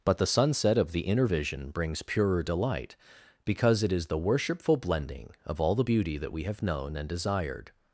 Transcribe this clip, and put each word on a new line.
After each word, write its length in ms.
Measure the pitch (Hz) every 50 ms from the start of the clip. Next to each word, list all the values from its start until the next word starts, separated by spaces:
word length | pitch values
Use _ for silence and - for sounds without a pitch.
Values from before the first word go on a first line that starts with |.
| _
But 140 | 98 95
the 80 | - 92
sunset 520 | - - 120 131 151 147 - - 104 107
of 140 | 110 90 80
the 100 | 85 87
inner 260 | - - 104 123 131
vision 460 | 113 87 78 73 - - 69 69 67
brings 320 | - 85 82 80 80 - -
purer 400 | - - 110 104 98 92 87 80
delight 520 | - 85 87 107 135 104 67 - - - _ _ - - - - - _ _ _
because 380 | - 104 - - 117 113 104 107
it 80 | 98
is 160 | 92 87 82
the 100 | - -
worshipful 600 | - 82 98 120 143 - - - 175 - - 160
blending 540 | 135 - 87 85 80 71 65 67 62 57 - - _ _
of 140 | - 82 78
all 160 | 80 80 101
the 80 | 117
beauty 360 | 127 113 117 110 95 82 76
that 160 | 71 73 -
we 120 | - 80 76
have 200 | 98 107 - 110
known 340 | 95 80 71 67 73 76
and 100 | 73 76
desired. 640 | 76 85 87 - 101 101 98 85 71 64 60 - - _ _ _ _